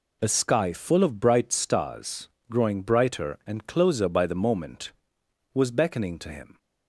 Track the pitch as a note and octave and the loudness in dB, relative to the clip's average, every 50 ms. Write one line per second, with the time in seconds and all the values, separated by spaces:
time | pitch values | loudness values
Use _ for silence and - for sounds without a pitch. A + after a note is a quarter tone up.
0 | _ _ _ _ A2 G#2+ - - - - C3+ A2+ G2 F2+ E2+ - - - D#3 F#3 | _ _ _ _ -2 0 0 -2 2 2 2 2 2 0 -4 -6 -2 2 4 4
1 | G3 D#3+ A#2 G2+ A2+ A#2+ A#2+ B2 B2 _ - - - _ B2 G2 D2+ C2+ A1+ A1 | 4 2 0 2 4 4 4 4 2 _ -4 -4 -2 _ 0 0 0 -4 -8 -12
2 | - - - - - _ _ _ _ _ A2+ A#2+ A#2 G#2+ G2+ G2 F#2+ G2 A#2 A#2 | -12 -12 -12 -12 -14 _ _ _ _ _ 0 0 0 0 0 -4 0 2 2 4
3 | B2+ B2+ - - E2 D2 C#2+ _ _ - G#2+ A2 - - - E3 F3+ F#3 D#3 A2+ | 4 2 0 -4 -6 -6 -6 _ _ -8 -8 -8 -10 -4 0 2 2 2 2 2
4 | G2+ F2+ F2 F2+ F2+ E2+ E2+ F2+ G2 A2+ A2+ F#2 D#2 C2 - - - - _ _ | 0 2 2 2 2 2 0 0 0 0 0 -2 -4 -10 -12 -14 -16 -16 _ _
5 | _ _ _ _ _ _ _ _ _ _ _ C3 C3+ B2 A#2 C3 D#3+ E3+ - B2 | _ _ _ _ _ _ _ _ _ _ _ 0 0 2 2 0 -2 0 -2 -4
6 | G#2 F2+ E2+ E2 - - D2 C#2 - - - _ _ _ _ _ _ | -4 -4 -6 -8 -10 -12 -12 -14 -16 -18 -20 _ _ _ _ _ _